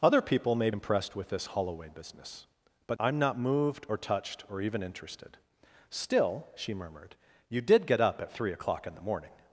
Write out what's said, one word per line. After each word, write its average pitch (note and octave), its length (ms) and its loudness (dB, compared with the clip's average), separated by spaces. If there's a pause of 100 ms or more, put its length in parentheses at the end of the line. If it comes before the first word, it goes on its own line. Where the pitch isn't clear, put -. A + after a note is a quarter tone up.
Other B3 200 6
people A#2+ 340 2
may A2+ 160 4
impressed G#2 460 0
with F#2+ 140 -8
this F#2+ 180 -4
Holloway E2+ 420 -4
business, D#2 560 -16 (420)
but. A2+ 120 -2
I'm C3 180 2
not C#3 220 2
moved, C#3 500 0
or G#2+ 80 0
touched, - 520 -4
or G2 120 -6
even G#2 220 -2
interested." - 540 -12 (520)
"Still," C#3+ 680 0
she - 180 -6
murmured, E2 420 -10 (340)
"you A#2+ 120 -2
did F3+ 260 6
get A#2 140 4
up G#2+ 200 4
at - 100 -6
three G#2 220 -2
o'clock E2 340 -4
in E2 80 -10
the - 60 -16
morning." F2 300 -4 (220)